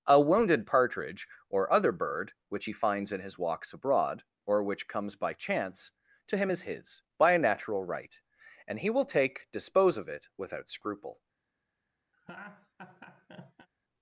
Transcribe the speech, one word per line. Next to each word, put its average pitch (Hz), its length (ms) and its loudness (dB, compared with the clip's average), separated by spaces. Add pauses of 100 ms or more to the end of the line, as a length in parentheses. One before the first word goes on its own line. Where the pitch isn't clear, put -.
A 143 120 10
wounded 160 460 4
partridge 101 600 0 (200)
or 95 240 0
other 185 200 4
bird 82 420 -6 (160)
which 101 160 -6
he 110 80 -6
finds 101 400 -2
in 98 80 -4
his 95 180 -12
walks 82 360 -6
abroad 85 500 0 (240)
or 104 160 2
which 98 240 -4
comes 101 300 -6
by 82 160 -4
chance 107 580 -6 (360)
to 208 100 -2
him 190 160 0
is 175 120 -2
his - 400 -12 (140)
by 170 160 6
a 175 60 6
natural 107 440 2
right, 80 380 -8 (460)
and 107 140 -6
he 202 100 0
will 254 160 2
take - 440 0
dispose 175 460 2
of 92 100 -8
it 73 300 -12
without 90 320 -10
scruple. - 540 -10 (2750)